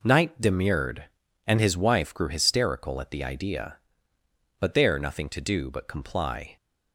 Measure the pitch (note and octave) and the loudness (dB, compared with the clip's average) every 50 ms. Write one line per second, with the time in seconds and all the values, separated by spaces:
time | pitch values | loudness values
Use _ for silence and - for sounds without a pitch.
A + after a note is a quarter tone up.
0 | - A2 C3 D#3 F3 D#3 - - - G#2+ F#2+ F#2 F#2 G2+ F#2+ D2+ C2 B1 A#1 D2+ | 4 6 6 6 4 2 -2 0 2 2 4 4 2 2 2 2 0 -4 -6 -10
1 | - _ _ _ _ _ _ _ _ - A2 A2+ A2 G2+ E2+ F2 F#2 A2+ A#2+ G2 | -14 _ _ _ _ _ _ _ _ 2 4 4 4 4 2 2 2 4 4 2
2 | D2+ - - - F2 D2 D#2 D#2+ - - - B2 B2 F#2 C2 - - - C2 C2 | 0 -2 -4 -4 -4 -2 0 0 0 2 2 0 0 0 -2 -4 -6 -6 -6 -6
3 | C#2 _ - C#2 C2+ C2 C2+ C#2 F#2+ G2+ F2+ C2 G#1+ - - _ _ _ _ _ | -6 _ -6 -6 -6 -6 -6 -6 -6 -4 -4 -6 -6 -10 -14 _ _ _ _ _
4 | _ _ _ _ _ _ _ _ _ _ _ _ G2 F#2 - C3+ D3 G#2+ D#2 C#2+ | _ _ _ _ _ _ _ _ _ _ _ _ -4 0 2 4 4 4 2 0
5 | C#2+ C#2+ - - D2+ C#2 - - C#2 - G#2 F2 C2 B1+ C2 - - - - D2+ | -4 -6 -6 -6 -8 -8 -8 -8 -4 -2 -2 -2 -2 -4 -8 -10 -10 -8 -10 -10
6 | C2+ - - F#2+ D#2+ C2 A#1+ - D#2 - - _ _ _ _ _ _ _ | -10 -6 -4 -4 -4 -4 -6 -8 -10 -14 -18 _ _ _ _ _ _ _